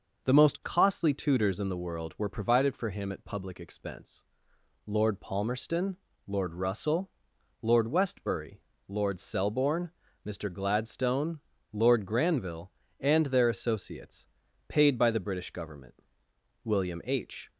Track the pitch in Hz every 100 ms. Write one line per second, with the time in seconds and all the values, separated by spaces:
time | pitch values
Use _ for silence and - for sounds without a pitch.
0 | _ _ - 139 151 - - - 196 -
1 | 160 139 - 131 104 92 98 90 87 82
2 | 82 - 101 - 98 120 139 - 110 98
3 | 98 95 - 101 95 90 87 - - 69
4 | - - _ _ _ _ _ _ - 104
5 | 110 101 - 98 107 127 - 165 196 185
6 | _ _ - 98 92 85 92 98 156 165
7 | 190 _ _ _ _ _ 113 117 113 160
8 | 196 - 107 87 76 - _ _ - 101
9 | 101 95 - 101 104 117 135 165 175 _
10 | _ _ 107 104 101 90 98 107 110 -
11 | 123 131 156 156 _ _ _ 104 117 120
12 | 98 113 165 151 92 82 90 _ _ _
13 | 139 160 147 127 120 107 - 110 - 73
14 | - - - _ _ _ _ 151 147 123
15 | 120 107 95 92 - - 78 73 65 _
16 | _ _ _ _ _ _ 113 101 92 85
17 | - 135 - - -